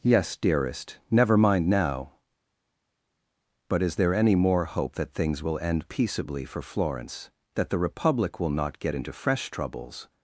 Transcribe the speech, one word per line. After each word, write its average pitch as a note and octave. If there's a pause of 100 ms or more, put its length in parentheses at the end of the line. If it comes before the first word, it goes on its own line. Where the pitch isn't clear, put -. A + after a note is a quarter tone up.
"Yes, A#2
dearest, C#2+ (140)
never A2+
mind G2+
now. D2 (1600)
But F2+
is F2
there F2+
any G#2+
more F2+
hope D2+
that D2+
things D#2
will D#2+
end E2
peaceably D2
for D2
Florence, C#2 (240)
that -
the F#2
Republic G2
will E2
not D2
get D2+
into C#2+
fresh -
troubles?" B1 (160)